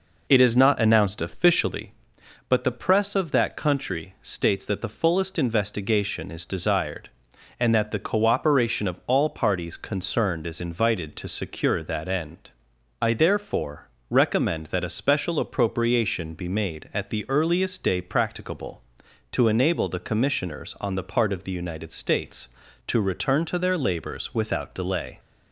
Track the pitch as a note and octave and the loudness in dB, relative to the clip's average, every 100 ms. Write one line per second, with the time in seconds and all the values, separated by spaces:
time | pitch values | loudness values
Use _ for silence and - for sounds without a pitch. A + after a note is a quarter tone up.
0 | _ _ _ C3 B2+ A#2 C3+ - A2 A2+ | _ _ _ 4 6 6 4 4 4 6
1 | G2+ - E2 - F3+ - F#2+ F2 D#2+ - | 4 0 -6 2 2 2 -2 -4 -10 -20
2 | _ _ - - _ B2 C3 B2 - F#3+ | _ _ -20 -20 _ 0 0 -2 2 2
3 | G3 G3 E3 C3 G#2 - D#3 C#3+ - E2+ | 2 -2 0 0 0 0 0 0 -2 -6
4 | F2 _ - - A#2 G2 - G2 G#2 - | -8 _ -6 0 2 0 -2 -4 -4 0
5 | E3 F3+ F#3+ - B2+ A2 G2 - G2+ G#2+ | 0 2 0 0 0 0 -2 -4 0 0
6 | G2+ - E2 E2 - F#2 G#2+ G2 D#2 D2 | 0 -6 -8 -8 -6 -2 2 0 0 -8
7 | - _ _ _ - - A#2+ A2+ G#2+ G#2 | -16 _ _ _ -20 -2 2 2 2 -4
8 | - A2 A2+ B2+ D3+ C#3 A#2 - G2 F2+ | -2 2 2 2 4 2 2 0 -2 -4
9 | - C3 D3+ - A2+ F#2 E2+ - - G2+ | 0 2 0 0 0 0 -4 -8 -6 -4
10 | - - G#2 E2 E2 E2 F2 E2+ A2+ G#2+ | -2 0 0 0 -4 -4 -6 0 0 0
11 | D#2 - F#2+ - - - C#3 F#2 D#2 D#2+ | -4 -8 -6 -6 -6 -2 0 0 -2 -4
12 | D#2+ F#2+ D2+ E2 - _ _ _ _ _ | -2 -4 -4 -12 -20 _ _ _ _ _
13 | A#2 A2+ E3 G3+ - F2 D2+ D2 - _ | 0 4 2 2 0 -2 -2 -8 -18 _
14 | _ A#2+ D#3+ F#3+ A2+ E2 D#2+ F#2 F2 - | _ 2 2 2 0 -2 -2 -2 -2 -2
15 | - D3 - E3 A#2 - A2+ A#2 A#2 A#2+ | 0 0 0 -2 -2 0 0 2 2 2
16 | A2 - D#2+ D#2+ F2 G2+ G2+ D#2 - G#2+ | 0 -4 -6 -6 -2 0 -2 -4 -6 -6
17 | - G#2+ - C#3 E3 F3+ F#3 - G#2+ F#2 | -4 -4 0 0 2 0 0 0 0 0
18 | - B2+ A2 - - D#2 C2 - _ _ | 0 0 0 -4 -10 -8 -8 -10 _ _
19 | _ _ _ - A#2 A2 C3 C#3+ F#2+ - | _ _ _ 2 4 4 2 2 -2 -2
20 | - G#2+ C#3 - F2+ D2 D#2+ - G2+ F#2 | -2 0 0 0 -4 -6 -10 -6 -4 -4
21 | F2+ - G#2+ F#2+ - F2+ F2 D#2+ D#2+ - | -2 0 0 -2 -4 -4 -4 -6 -8 -6
22 | - C3 D2 - - - - - - A#2 | -2 -2 -2 -10 -10 -18 -20 -16 -2 0
23 | G2 F2+ - C#3 E3 F3 F3+ F3+ A#2+ F2 | 0 -2 0 0 0 -2 -2 0 0 -2
24 | D#2 C2+ - A2+ G#2+ D#2+ C#2+ - F2+ F#2 | -4 -8 -4 -2 0 -2 -4 -4 -2 -2
25 | C2+ - _ _ _ | -4 -14 _ _ _